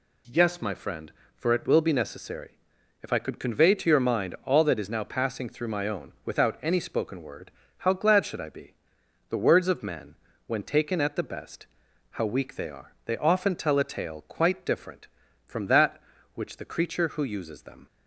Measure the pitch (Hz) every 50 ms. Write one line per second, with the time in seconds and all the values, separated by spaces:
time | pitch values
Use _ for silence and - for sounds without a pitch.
0 | _ _ _ _ _ 120 120 160 175 170 170 - 120 104 95 - - 104 87 78
1 | 78 78 _ _ - _ _ _ - 120 117 120 - - 139 165 151 160 151 131
2 | 107 - - 95 - - 87 78 71 - _ _ _ _ _ _ _ _ _ _
3 | - - 123 113 - - 123 - - 123 110 107 156 180 202 190 - 165 156 135
4 | 127 127 120 107 95 92 - - - 120 131 151 160 147 131 107 101 92 113 110
5 | 104 - - 127 131 131 - - 131 110 - - 120 113 110 101 98 104 107 85
6 | 71 73 _ _ _ 117 107 - 131 113 - - - 160 185 175 - - - 123
7 | 98 - 95 90 80 76 71 76 90 - _ _ _ _ _ _ - 185 190 185
8 | 208 214 214 202 165 - - 90 80 80 - 80 71 - _ _ _ _ _ _
9 | _ _ _ _ _ _ 113 104 104 135 165 180 175 180 175 127 110 98 85 76
10 | 69 73 - _ _ _ _ _ _ - 117 104 95 - - 151 151 - 185 170
11 | 143 147 - - 147 - 92 76 76 - - - - _ _ _ _ _ _ _
12 | _ _ - - 117 104 107 135 131 - - - 90 78 71 69 67 - _ _
13 | _ - 117 - 143 156 180 180 - 196 180 - - 156 143 143 135 - - -
14 | 92 82 78 78 - _ - - 160 180 185 185 _ - 117 - - 80 69 -
15 | - _ _ _ _ _ _ _ _ _ - 110 101 95 127 143 156 - - -
16 | _ _ _ _ _ _ _ 117 110 - - - - - - - 175 170 - -
17 | 175 156 - - 147 120 104 98 87 80 76 - _ 67 65 65 - _ _ _
18 | _